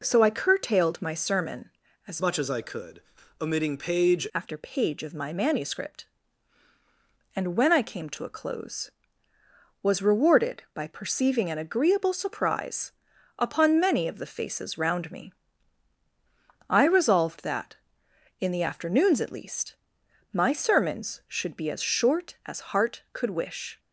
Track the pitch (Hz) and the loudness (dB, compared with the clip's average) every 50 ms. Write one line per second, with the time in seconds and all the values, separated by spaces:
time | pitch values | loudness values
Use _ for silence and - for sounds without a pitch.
0 | - - - 233 220 214 214 - - 370 381 381 - - 226 190 170 165 170 - | -2 4 6 6 6 6 4 2 4 4 4 4 2 2 2 4 4 2 0 -2
1 | - 160 160 - - - 196 190 170 - - - - - _ _ _ _ _ _ | -6 -6 -6 -6 -2 -2 -2 -2 -2 -4 -8 -10 -14 -18 _ _ _ _ _ _
2 | _ - 165 - 185 180 165 160 139 123 135 117 113 - - 113 92 82 82 - | _ -12 -6 0 0 0 0 0 -2 -2 -2 -4 -4 -6 -10 -10 -10 -10 -16 -20
3 | _ _ _ _ - _ _ _ 160 156 160 156 156 151 143 135 - 175 175 175 | _ _ _ _ -20 _ _ _ -4 -2 0 0 0 -2 -4 -4 -4 -4 0 2
4 | 175 180 180 165 - - _ 190 - - 156 - - - - 285 240 165 147 - | 4 4 4 2 0 -4 _ -6 -4 -4 -10 -10 -12 -8 -2 -2 -2 -2 -2 -6
5 | 160 151 175 151 143 147 170 175 220 294 311 190 139 - - - - - _ - | -10 -10 -8 -8 -6 -6 -4 -2 0 0 0 -2 -2 -4 -6 -8 -8 -10 _ -16
6 | - _ _ _ _ _ _ _ _ _ _ _ _ _ _ _ _ _ _ _ | -20 _ _ _ _ _ _ _ _ _ _ _ _ _ _ _ _ _ _ _
7 | _ _ _ _ _ _ _ 196 185 180 170 208 254 320 349 294 220 - - 185 | _ _ _ _ _ _ _ -4 -4 -2 0 2 2 4 4 2 0 -2 -8 -10
8 | 160 151 - - - - - - - - - - - - - - - - _ _ | -8 -8 -8 -8 -10 -10 -10 -8 -8 -6 -6 -6 -8 -10 -10 -12 -12 -12 _ _
9 | _ _ _ _ _ _ _ _ _ _ _ _ _ _ _ _ - 196 196 190 | _ _ _ _ _ _ _ _ _ _ _ _ _ _ _ _ 0 0 2 4
10 | 190 208 208 214 269 339 330 208 156 135 - - - _ _ 165 151 160 _ - | 4 4 4 6 6 4 4 4 0 -4 -4 -10 -18 _ _ -10 -10 -8 _ -12
11 | 196 - - - 262 269 254 247 196 170 160 156 160 160 - 226 285 339 392 392 | -8 -8 -2 0 0 2 2 2 0 0 -4 -6 -6 -4 -2 2 2 4 2 2
12 | - 370 370 - - 392 - - 196 165 - - - - - - - - _ _ | 2 0 -2 -2 -6 -6 -4 -2 0 0 0 -2 -4 -8 -8 -10 -10 -12 _ _
13 | _ _ _ _ _ _ _ - 240 226 - - 311 311 320 320 349 381 330 196 | _ _ _ _ _ _ _ -2 -2 0 4 4 4 6 6 4 4 4 2 2
14 | 165 165 - - - - - - 90 - - - - - - - 160 160 180 180 | 0 -2 -4 -6 -10 -10 -6 -6 -6 -6 -6 -8 -8 -8 -6 -2 -2 0 0 -2
15 | 160 151 - - - 190 _ _ _ _ _ _ _ _ _ _ _ _ _ _ | -4 -8 -12 -14 -14 -16 _ _ _ _ _ _ _ _ _ _ _ _ _ _
16 | _ _ _ _ _ _ _ _ _ _ _ _ _ _ 170 202 254 320 359 381 | _ _ _ _ _ _ _ _ _ _ _ _ _ _ 4 6 6 6 4 4
17 | 320 - 196 175 165 165 - - - 160 139 117 - _ - _ _ _ _ _ | 6 6 6 4 4 2 -2 -6 -6 -4 -4 -4 -6 _ -20 _ _ _ _ _
18 | _ _ _ _ _ _ _ _ - 185 180 175 170 143 - - - 165 180 262 | _ _ _ _ _ _ _ _ -2 -2 0 0 0 -2 -2 -4 -6 0 2 4
19 | 311 381 311 208 160 - - 120 - - - - - - - _ _ _ _ _ | 6 6 4 2 0 -4 -6 -10 -10 -10 -8 -8 -8 -8 -10 _ _ _ _ _
20 | _ _ _ _ _ _ - 180 175 226 302 - - - 415 294 196 160 - - | _ _ _ _ _ _ 0 0 2 2 0 0 2 4 4 4 4 2 -2 -4
21 | - - - - _ _ - - - 170 - - 156 151 147 - - - - - | -8 -10 -12 -12 _ _ -8 -4 -4 -4 -6 -4 -4 -4 -4 -4 -4 -2 0 4
22 | - 247 302 349 349 - - _ _ - 147 - - - - 196 220 233 - - | 4 4 4 2 -2 -10 -20 _ _ -12 -12 -10 -10 -2 0 2 2 2 -2 -12
23 | _ _ _ - - 220 185 160 - 170 - - - - - _ _ _ | _ _ _ -4 -4 -2 -2 -4 -4 -4 -8 -10 -10 -12 -12 _ _ _